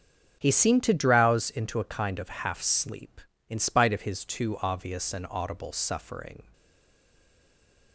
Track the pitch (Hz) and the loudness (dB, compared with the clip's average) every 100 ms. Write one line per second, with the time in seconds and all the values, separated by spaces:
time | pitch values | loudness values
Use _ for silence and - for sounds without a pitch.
0 | _ _ _ _ 143 - 220 247 240 175 | _ _ _ _ 2 4 4 4 4 2
1 | 131 120 117 117 - - 113 117 - - | 6 8 6 4 -2 -6 -4 -4 -4 -4
2 | 101 92 95 - 95 87 - - - 107 | -4 -4 -8 -8 -6 -4 -2 -2 -4 -10
3 | - - - _ _ 110 - 127 117 101 | -14 -20 -20 _ _ -6 0 4 4 2
4 | - 95 - - 113 107 95 90 92 90 | -4 -8 -10 -4 -4 -2 -2 -4 -6 -6
5 | - 95 90 95 90 - 85 - - 92 | -6 -8 -6 -6 -6 -6 -8 -6 -4 -6
6 | - - 50 - - _ _ _ _ _ | -8 -12 -12 -16 -20 _ _ _ _ _
7 | _ _ _ _ _ _ _ _ _ | _ _ _ _ _ _ _ _ _